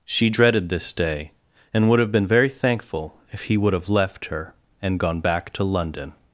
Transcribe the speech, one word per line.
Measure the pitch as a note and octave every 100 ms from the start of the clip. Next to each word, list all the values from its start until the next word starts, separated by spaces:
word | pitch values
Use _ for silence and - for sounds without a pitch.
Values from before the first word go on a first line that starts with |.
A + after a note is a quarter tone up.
She | - - A#2
dreaded | A2 A#2 A2 F2
this | F2 -
day, | - E2 D2+ D2+ _ _ _ _
and | A2 A2
would | A#2
have | A2
been | G#2+ F#2+
very | A#2 C3+
thankful | C3+ B2+ A#2 - D#2+ D#2 - _
if | G#2
he | - G#2+
would | G2+
have | F#2 F2
left | G2+ F#2+ - -
her | D#2 D#2 _ _ _
and | F#2+ F#2
gone | F2 E2
back | F2 E2+ -
to | -
London. | G2 F#2+ E2 D2+ C#2+ - _